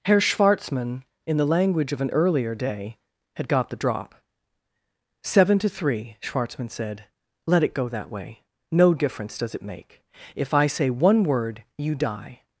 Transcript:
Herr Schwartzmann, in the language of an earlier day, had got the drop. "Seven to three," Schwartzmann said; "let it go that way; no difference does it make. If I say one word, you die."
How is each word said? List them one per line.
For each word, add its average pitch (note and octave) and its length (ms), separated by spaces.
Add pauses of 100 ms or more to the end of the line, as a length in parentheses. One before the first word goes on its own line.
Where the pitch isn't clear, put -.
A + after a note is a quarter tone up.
Herr G#3 140
Schwartzmann, C3+ 840 (240)
in D#3 100
the D3 80
language E3 480
of C3 80
an C3+ 80
earlier C#3+ 460
day, G#2+ 420 (380)
had C#3 120
got C3 220
the C3 60
drop. - 400 (1080)
"Seven G3 360
to G3+ 100
three," A2+ 520
Schwartzmann A#2+ 480
said; G#2+ 360 (400)
"let E3 180
it - 120
go B2+ 140
that G#2+ 200
way; G#2+ 320 (300)
no F3 240
difference C3 420
does A#2 160
it - 80
make. - 400 (340)
If - 180
I D3 140
say C#3+ 220
one F3+ 340
word, A#2+ 400 (140)
you D3 160
die." A#2+ 480 (180)